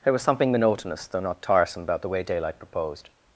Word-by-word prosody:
There 135 - +5
was 130 - 0
something 135 -2 +3
monotonous, 115 -4 +1
though 95 - -4
not 90 -1 -5
tiresome, - - +3
about - - -2
the 100 - -5
way 95 -1 -1
Daylight - - -3
proposed. 75 -2 -7
100 Hz, 215 wpm, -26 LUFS, 90-125 Hz, -, There